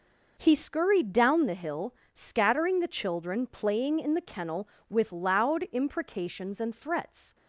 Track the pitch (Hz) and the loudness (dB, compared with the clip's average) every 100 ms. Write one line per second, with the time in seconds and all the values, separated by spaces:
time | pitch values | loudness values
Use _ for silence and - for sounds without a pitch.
0 | _ _ _ _ - 302 - 311 359 403 | _ _ _ _ 4 4 2 0 4 4
1 | 220 190 240 330 262 175 165 147 214 _ | 4 4 4 4 2 0 -4 -4 -6 _
2 | _ - - - 208 254 339 370 339 - | _ -6 -2 2 2 2 0 0 -2 -4
3 | 196 170 170 202 254 - 208 214 269 311 | -4 -4 -4 -4 -4 -2 0 0 0 0
4 | 302 320 - - 165 165 208 _ _ 226 | 0 -2 -4 -8 -4 -6 -8 _ _ -2
5 | 220 175 185 190 240 302 - 247 285 - | -2 -2 2 2 2 0 -2 -2 -2 -4
6 | - - 175 - 190 202 233 220 285 339 | -6 -6 -6 -6 -8 -4 -6 -6 -4 -4
7 | - - - _ | -4 -12 -12 _